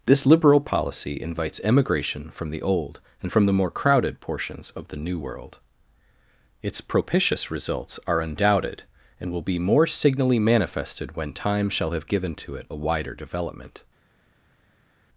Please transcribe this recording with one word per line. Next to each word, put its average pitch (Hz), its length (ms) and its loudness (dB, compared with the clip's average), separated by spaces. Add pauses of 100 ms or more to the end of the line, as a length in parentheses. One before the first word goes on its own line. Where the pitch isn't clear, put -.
This - 180 6
liberal 147 360 8
policy 76 600 -4
invites 85 420 -4
emigration 82 680 0
from - 180 -8
the 76 120 -6
Old 85 400 -2 (200)
and 90 100 -6
from 104 180 4
the 98 60 4
more 95 180 2
crowded 120 500 0
portions - 500 -8
of - 160 -12
the 76 100 -10
New 85 220 -4
World. 64 420 -10 (1000)
Its - 200 -4
propitious - 680 -2
results 76 580 -4
are 85 140 0
undoubted, 82 640 0 (360)
and 90 120 -6
will 87 100 -4
be 87 160 -2
more 110 300 4
signally 131 500 2
manifested 104 760 0
when 76 180 -6
time 101 380 0
shall 82 200 -2
have 80 140 -4
given 90 300 -2
to - 200 -10
it 65 140 -12
a - 60 -10
wider 76 400 -2
development. - 680 -8 (1300)